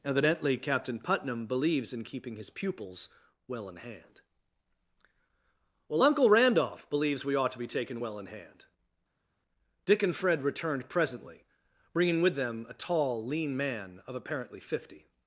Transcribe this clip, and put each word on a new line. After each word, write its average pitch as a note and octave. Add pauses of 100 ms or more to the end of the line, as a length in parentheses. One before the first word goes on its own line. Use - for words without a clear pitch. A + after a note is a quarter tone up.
Evidently C#3+
Captain B2+
Putnam A#2+
believes C3
in A#2
keeping A#2
his G#2+
pupils G#2 (380)
well A2+
in F2
hand." G#2+ (1700)
"Well, D#3
Uncle C#4
Randolph G#3
believes D3
we C#3
ought C3
to C3
be A#2+
taken A#2+
well A2
in G2
hand." G2 (1200)
Dick G3+
and F3+
Fred E3
returned C#3
presently, B2+ (480)
bringing E3+
with F3
them A#2
a D#3
tall, C3+
lean C#3+
man G#2+
of B2+
apparently B2+
fifty. - (200)